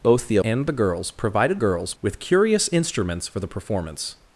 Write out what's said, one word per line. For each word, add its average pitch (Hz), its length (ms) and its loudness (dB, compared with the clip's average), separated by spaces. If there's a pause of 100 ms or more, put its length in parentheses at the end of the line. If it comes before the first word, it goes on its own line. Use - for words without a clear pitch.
Both 120 240 4
the 104 120 4
and 113 280 0
the 160 60 -2
girls 92 380 0
provided 117 480 0
girls 92 460 -2
with - 180 -4
curious 208 480 2
instruments 95 600 -2
for - 120 -8
the 92 80 -6
performance. 87 680 -6 (180)